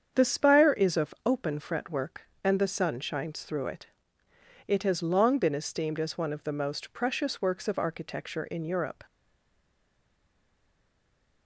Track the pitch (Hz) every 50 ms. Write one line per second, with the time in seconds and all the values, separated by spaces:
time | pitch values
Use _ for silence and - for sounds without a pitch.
0 | _ _ _ 262 254 - - - - 285 285 294 311 311 - - 196 185 - 175
1 | 151 - - _ _ 247 262 247 - 160 147 147 - - 175 151 - - 165 139
2 | 131 - _ - - _ _ _ - 190 196 190 196 190 - - 190 170 123 123
3 | - - 165 143 147 160 151 - - - 156 143 123 85 - - - _ _ _
4 | _ _ _ _ _ _ _ _ _ - - - - - 202 190 - 202 180 -
5 | 175 165 180 190 214 247 277 262 185 160 139 147 160 - - - 160 156 156 156
6 | 156 156 - - 165 151 147 151 _ 156 147 147 143 143 147 - - - _ -
7 | 240 262 254 - 294 269 - - - 185 185 185 - 220 190 - - 165 - -
8 | 160 - - 151 - - - 160 151 - - 170 160 156 180 180 156 - - _
9 | - _ _ _ _ _ _ _ _ _ _ _ _ _ _ _ _ _ _ _
10 | _ _ _ _ _ _ _ _ _ _ _ _ _ _ _ _ _ _ _ _
11 | _ _ _ _ _ _ _ _ _